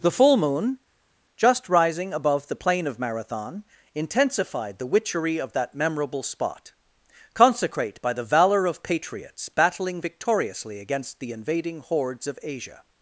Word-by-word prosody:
The 175 0 +4
full 275 +6 +7
moon, 160 - 0 0.6
just 250 -3 +4
rising 175 +1 +3
above 145 -1 0
the - - -4
plain 180 -4 0
of 130 - -6
Marathon, 115 - -6 0.3
intensified 185 - -1
the 125 - -6
witchery 165 - +1
of 130 - -5
that 125 +1 -3
memorable 150 -2 -2
spot - - -5 0.6
consecrate 230 - +4
by 125 - 0
the 120 0 -5
valor 185 - +5
of 170 - -2
patriots 170 -3 -5
battling 180 0 +1
victoriously 170 - -3
against 135 +4 -6
the 125 -3 -8
invading 160 +8 -4
hordes 130 -5 -3
of 145 - -6
Asia. 135 -6 -9
160 Hz, 145 wpm, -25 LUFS, 130-185 Hz, 0.6 s, full